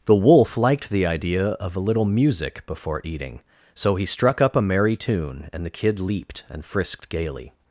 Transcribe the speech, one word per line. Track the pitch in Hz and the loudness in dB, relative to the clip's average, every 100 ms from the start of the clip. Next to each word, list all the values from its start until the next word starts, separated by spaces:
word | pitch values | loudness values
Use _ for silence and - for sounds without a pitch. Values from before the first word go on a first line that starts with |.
The | - | 4
Wolf | 104 107 165 113 - | 6 8 8 6 2
liked | 120 143 - | 0 0 -2
the | 101 | 0
idea | 87 82 90 90 98 - | 0 0 0 0 0 -2
of | 95 | -6
a | 90 | -4
little | 98 113 | -2 0
music | 104 107 147 92 69 - | 0 2 2 0 -6 -10
before | - - 80 76 | -12 -10 -6 -8
eating, | 82 78 67 60 _ _ _ | -6 -8 -10 -12 _ _ _
so | - 104 | -2 0
he | 95 98 | 0 -2
struck | - 123 - | 2 2 2
up | 135 | 0
a | 131 | 2
merry | 98 95 107 113 | 2 2 2 0
tune | - 98 76 67 78 | -2 -2 -4 -10 -12
and | 80 | -8
the | 85 | -10
Kid | - 107 101 | -2 -2 0
leaped | 92 101 - - - | -4 -4 -6 -16 -14
and | 78 | -14
frisked | - 101 87 - - | -6 -4 -2 -6 -6
gaily. | 82 82 65 62 _ _ | -6 -6 -8 -16 _ _